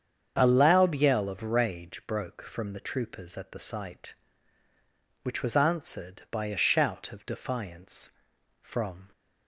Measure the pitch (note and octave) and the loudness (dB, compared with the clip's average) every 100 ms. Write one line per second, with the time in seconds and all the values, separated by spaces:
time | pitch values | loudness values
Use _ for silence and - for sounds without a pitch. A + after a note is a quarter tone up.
0 | _ _ _ - B2 B2+ D3 F#3 F#3 D3 | _ _ _ 4 6 8 8 8 4 4
1 | C#3+ A#2+ G2 F#2+ A2 A#2 A#2 E2+ E2+ - | 4 4 0 -4 0 2 0 -4 -12 -14
2 | - G#2+ F2 - - - G#2 F#2+ - C3+ | -4 -4 -4 -10 -10 -6 -6 -6 -6 -4
3 | A#2 - F2+ - F#2 - - G#2+ F#2+ - | -4 -8 -10 -10 -10 -8 -6 -4 -6 -10
4 | - - _ _ _ _ _ _ _ _ | -18 -20 _ _ _ _ _ _ _ _
5 | _ _ B2+ - A#2+ C#3+ D3+ E3+ - - | _ _ -6 -4 0 2 2 0 -6 -10
6 | F2+ G2 - A2+ G#2+ G2+ - - C3+ F#2+ | -12 -16 -8 -4 -4 -2 0 2 2 0
7 | - G#2 - A2 - B2+ G2 E2+ F#2 - | -12 -12 -10 -8 -4 -4 -6 -12 -16 -16
8 | - _ _ _ _ _ - B2 G#2 F2+ | -16 _ _ _ _ _ -6 -4 -4 -6
9 | F#2+ _ _ _ | -18 _ _ _